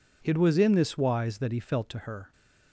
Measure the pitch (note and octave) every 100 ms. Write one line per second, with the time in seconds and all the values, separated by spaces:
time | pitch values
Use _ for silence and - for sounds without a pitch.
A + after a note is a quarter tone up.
0 | _ _ - D#3+ F3 D#3 G#3+ F#3+ D3+ -
1 | C3 A#2 A#2 G#2 B2+ A#2+ - B2+ A2 A#2+
2 | - G#2 F#2+ _ _ _ _